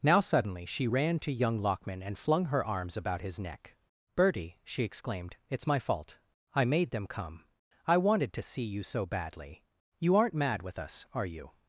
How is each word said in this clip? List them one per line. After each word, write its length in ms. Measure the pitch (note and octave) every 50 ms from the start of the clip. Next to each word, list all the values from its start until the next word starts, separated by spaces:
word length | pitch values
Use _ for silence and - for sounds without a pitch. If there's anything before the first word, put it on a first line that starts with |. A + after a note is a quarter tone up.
| -
Now 160 | D3 E3 G3+
suddenly 460 | F#3 - - C3+ G2+ G#2 F#2 F2+ F2
she 220 | - - - C3
ran 340 | A#2 A#2 C3 D3 E3 E3+ D#3
to 120 | - D#3
young 280 | C3+ A#2 B2 A2+ A#2 G#2+
Lockman 420 | G2+ G2+ F#2+ - - - F#2+ F#2
and 160 | F#2 G2+ G2+
flung 280 | - - - D#3 F3 F#3
her 180 | D3 C#3+ C3+ -
arms 320 | G#2+ G#2 F#2 F2+ F2+ -
about 260 | A2 E2+ G2 F2+ E2
his 160 | F2 F#2+ E2+
neck. 380 | - G2 E2+ D2 - - - _ _ _ _ _ _ _ _ _
"Bertie," 420 | - F3+ G3 - G2+ E2 E2 - _ _
she 200 | - - - A#2+
exclaimed, 520 | G#2 - - - B2+ G#2 F2+ F2 F2+ - _ _ _
"it's 180 | C3+ - -
my 100 | D3+ C#3+
fault. 420 | C3 - - G#2+ D#2 D2+ - - _ _ _ _ _ _ _ -
I 100 | C#3+ B2+
made 280 | A#2+ C#3+ E3+ F3+ B2
them 140 | - A2 G2+
come! 380 | - - - F2+ D#2+ D#2+ - _ _ _ _ _ _ _ _ _
I 120 | - E3+
wanted 340 | F3+ F3+ G3+ A3 G3+ C#3+ G2+ -
to 80 | -
see 220 | - - - - A#2+
you 180 | G#2+ G2 G#2
so 240 | G2 - - A#2+ G2
badly! 580 | F2 - F#2 E2+ E2 - - D2 C#2+ - - _ _ _ _ _ _ _ _
You 160 | E3 E3+ F#3
aren't 180 | G#3 A#3 - -
mad 280 | D3+ C#3+ C3 A2 F#2+
with 180 | F#2+ F#2 - -
us, 260 | D#2+ - - - - _ -
are 120 | C3 G#2
you?" 260 | F2+ E2 D#2 C#2+ C2+ _ _ _